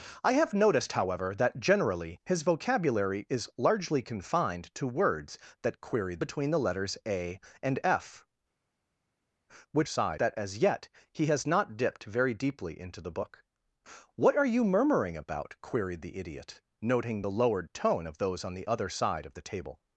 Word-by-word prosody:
I - - +5
have 315 +4 +4
noticed, 210 +1 +4
however, 95 +1 -1
that 125 +4 +1
generally 90 - +2
his 185 -2 +1
vocabulary 145 - +1
is 125 -7 -2
largely 170 - +2
confined 90 -6 -2
to 140 - -3
words 120 - 0 0.2
that - - -1
queried 90 -2 -3
between 145 0 -2
the 170 - +4
letters 95 -1 -1
A 90 +1 -3 0.2
and 135 0 -1
F, - - 0 1.5
which - - +2
side - - -1
that - - +2
as 100 -1 -5
yet - - +3 0.3
he 155 - 0
has 150 -2 +2
not 170 - +2
dipped - - -2
very 125 +4 +1
deeply 115 - -4
into 90 -1 -13
the 90 +1 -9
book." - - -8 0.7
"What 275 - +5
are 285 -1 +5
you 245 0 +3
murmuring 200 - +3
about?" 75 - -8
queried 90 -3 -3
the 90 - -12
Idiot, 85 -7 -11 0.2
noting 115 -3 0
the 100 0 -3
lowered 100 -6 +1
tone 85 - +1
of 80 -1 -11
those 90 -2 -2
on 95 - -6
the 95 0 -10
other - - -1
side - - -1
of - - -15
the - - -14
table. - - -9
110 Hz, 170 wpm, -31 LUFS, -, 1.5 s, I